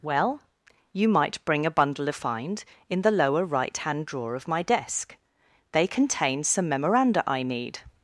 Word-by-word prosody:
"Well, 185 - 0 0.5
you 210 +3 +1
might 215 - +2
bring 150 -2 +1
a 160 0 -2
bundle 145 0 +2
find 145 - -5 0.3
in 180 +1 0
the 220 +2 +5
lower 165 -3 +2
right 135 -7 -2
hand 155 0 -3
drawer 125 -5 -6
of 130 +6 -9
my 165 +1 0
desk. 240 +7 -1 0.6
They 160 +3 +4
contain 200 - +1
some 180 +1 +2
memoranda 215 - +3
I 130 -1 0
need." 120 -1 -6
155 Hz, 165 wpm, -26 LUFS, 140-200 Hz, 0.6 s, the